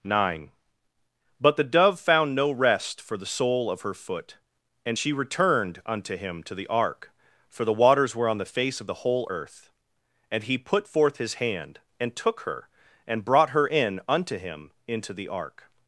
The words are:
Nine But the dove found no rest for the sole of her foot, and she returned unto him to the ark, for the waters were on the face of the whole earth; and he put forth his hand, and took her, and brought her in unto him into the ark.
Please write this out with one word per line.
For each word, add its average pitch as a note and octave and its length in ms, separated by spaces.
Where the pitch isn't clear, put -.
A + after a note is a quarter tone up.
Nine F#2 460
But D3 180
the D3+ 60
dove E3+ 360
found D#3+ 340
no C#3 160
rest B2 500
for - 180
the F#2+ 80
sole B2 440
of F#2 120
her G2+ 120
foot, - 440
and A#2 140
she D3 160
returned C3+ 720
unto G#2 300
him F2+ 300
to G#2 100
the F#2+ 120
ark, A2+ 440
for - 160
the A2 80
waters B2 420
were A#2 140
on A2 80
the F#2+ 80
face B2+ 340
of G#2+ 80
the F#2+ 160
whole B2 280
earth; D#2+ 420
and A2 120
he B2+ 140
put G3+ 300
forth D3 300
his A#2 180
hand, F2 440
and A#2+ 160
took - 260
her, - 280
and A2+ 200
brought C#3+ 240
her C#3+ 180
in A2 400
unto D3+ 320
him D2+ 320
into A2 260
the F#2+ 140
ark. - 440